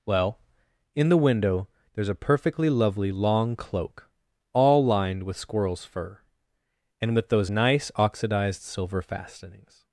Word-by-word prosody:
Well, 95 Hz, +1 st, 0 dB, 0.6 s
in 150 Hz, +2 st, +3 dB
the 170 Hz, -3 st, +6 dB
window 100 Hz, -8 st, +2 dB, 0.3 s
there's 105 Hz, -1 st, -4 dB
a 100 Hz, -, -2 dB
perfectly 155 Hz, -, +1 dB
lovely 105 Hz, -7 st, +1 dB
long 105 Hz, +4 st, 0 dB
cloak, -, -, -8 dB, 0.4 s
all 140 Hz, +2 st, +6 dB
lined 95 Hz, -4 st, 0 dB
with 95 Hz, 0 st, -8 dB
squirrel's 100 Hz, -6 st, -4 dB
fur, -, -, -10 dB, 0.8 s
and 115 Hz, +1 st, -1 dB
with 115 Hz, -, 0 dB
those 105 Hz, -4 st, +1 dB
nice 120 Hz, +7 st, +2 dB
oxidized 105 Hz, -3 st, 0 dB
silver 95 Hz, -1 st, -5 dB
fastenings. -, -, -14 dB
105 Hz, 135 wpm, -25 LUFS, 95-125 Hz, 0.8 s, the